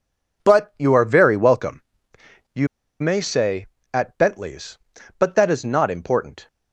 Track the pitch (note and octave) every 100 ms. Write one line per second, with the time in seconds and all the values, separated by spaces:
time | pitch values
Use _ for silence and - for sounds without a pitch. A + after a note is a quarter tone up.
0 | _ _ _ _ - G#3 G#3 _ C#3 C3
1 | A2+ D3+ D#3+ G#2 A#2+ A#2+ - - _ _
2 | _ _ - _ _ B2+ C#3 _ _ _
3 | D#3 G3 - C3+ G#2 F#2+ G2+ _ _ B2+
4 | A#2+ _ E3 - F#2 C2+ - - _ -
5 | - _ F#3 G3 G3 C#3+ A#2+ C#3 B2 F2
6 | E2+ B2 D2 - - _ _